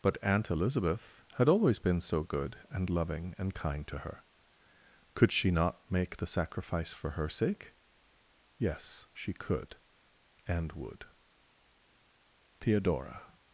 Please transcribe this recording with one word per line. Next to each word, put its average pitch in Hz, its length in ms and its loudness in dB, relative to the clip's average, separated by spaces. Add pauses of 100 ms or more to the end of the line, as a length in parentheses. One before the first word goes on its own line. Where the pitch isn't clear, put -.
But 98 220 2
Aunt 104 260 2
Elizabeth 92 720 0 (120)
had 123 120 4
always 175 300 6
been 87 240 2
so 78 220 0
good - 340 -4 (120)
and 90 200 -2
loving 85 480 -2
and 95 160 -2
kind 73 360 -4
to 71 120 -8
her. - 240 -12 (920)
Could - 180 6
she 95 200 2
not 85 400 2
make 90 260 0
the - 100 -4
sacrifice - 680 -4
for - 180 -6
her 76 160 -2
sake? - 460 -2 (840)
Yes, - 560 -4
she - 200 -8
could - 420 -4 (720)
and 85 260 -2
would. 64 320 -10 (1500)
Theodora 87 800 0 (140)